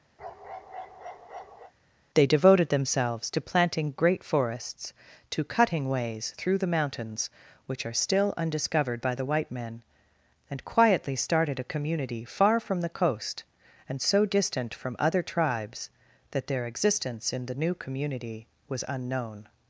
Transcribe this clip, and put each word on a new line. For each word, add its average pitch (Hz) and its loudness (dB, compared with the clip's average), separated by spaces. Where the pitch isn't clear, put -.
They 143 8
devoted 175 8
themselves 131 0
to 156 0
planting 160 0
great 170 2
forests, - -2
to 156 -2
cutting 160 2
ways 117 -4
through 190 0
the 190 0
mountains 135 -2
which 131 -6
are 117 -4
still 202 2
undiscovered 151 0
by 127 -2
the 131 -4
white 151 -2
men, 117 -6
and 135 -6
quietly 196 4
started 151 0
a 135 -6
community 147 -4
far 214 4
from 180 -2
the 170 -2
coast, - -2
and 139 -4
so 208 4
distant 151 0
from 123 -4
other 165 2
tribes 117 -2
that 135 -2
their 127 -2
existence 120 -2
in 127 -4
the 123 -4
new 156 0
community 131 -6
was 131 -4
unknown. 123 -4